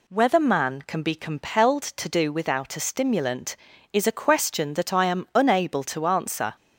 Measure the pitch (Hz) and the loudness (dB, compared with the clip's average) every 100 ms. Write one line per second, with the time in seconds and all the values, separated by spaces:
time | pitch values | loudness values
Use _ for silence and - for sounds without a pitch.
0 | _ 190 240 330 294 180 131 135 - 160 | _ 0 4 4 4 2 0 -4 -8 -4
1 | 156 160 - 147 - 220 233 285 - - | -4 -4 -6 -8 -2 4 4 2 -6 -10
2 | 165 175 151 156 160 135 135 160 - - | -2 0 0 -2 -2 -4 -4 -6 -6 -2
3 | 262 208 131 127 - - - - _ 208 | 0 0 0 -4 -8 -14 -20 -20 _ 0
4 | 220 - - 302 - - 147 147 175 185 | 0 0 2 2 0 -4 -4 -4 0 0
5 | 185 180 - - 277 190 175 139 135 160 | 2 0 0 2 4 2 2 -4 -4 -4
6 | 160 185 - - 110 - _ | 0 0 -2 -4 -6 -6 _